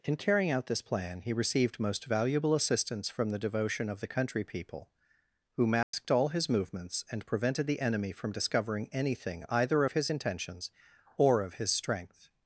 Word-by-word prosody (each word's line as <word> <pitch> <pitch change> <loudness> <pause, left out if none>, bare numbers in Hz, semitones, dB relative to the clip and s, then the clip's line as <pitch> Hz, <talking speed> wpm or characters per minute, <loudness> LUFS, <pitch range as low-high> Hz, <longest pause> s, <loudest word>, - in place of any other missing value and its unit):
In 145 - 0
carrying 205 +2 +3
out 130 -3 0
this 115 -2 -1
plan 90 -5 -5
he 115 - -3
received 120 +1 +2
most 105 -2 -2
valuable 135 +7 +2
assistance 120 -7 +1
from 120 -3 -2
the 105 0 -3
devotion 110 +2 -1
of 100 -1 -6
the - - -6
country 130 -4 -2
people, 90 -3 -10 0.7
who 120 - +4
masked 115 +1 0
all 130 +4 +5
his 165 0 0
movements 95 -5 -2
and 110 -4 -6
prevented 130 +6 0
the 145 0 0
enemy 110 -6 0
from 110 +2 -6
discovering 110 +1 -1
anything 125 -10 -3
either 125 +5 +4
of 135 - +2
his 155 -1 +1
intentions 90 - -4 0.5
or 130 -6 +6
of 90 -2 -6
his 110 -2 0
strength. 100 -2 -2
115 Hz, 180 wpm, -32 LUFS, 100-130 Hz, 0.7 s, or